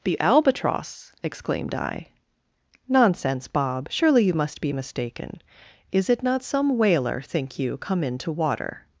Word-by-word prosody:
"The 180 - -1
Albatross!" 270 - +2
exclaimed - - -4
I; - - -5 0.8
"nonsense, 180 - +3
Bob; 135 -1 -2
surely 290 -9 +5
you 185 - +3
must 150 -2 -2
be 145 -2 -2
mistaken! 130 -3 -7 0.5
Is 190 +2 +1
it 245 0 +2
not 255 0 +1
some 275 0 +1
whaler, 165 - +2
think 140 -2 -5
you, 130 -2 -2
come 180 +3 -2
in 125 -2 -3
to 165 - -4
water!" 155 -3 -3
165 Hz, 145 wpm, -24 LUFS, -, 0.8 s, surely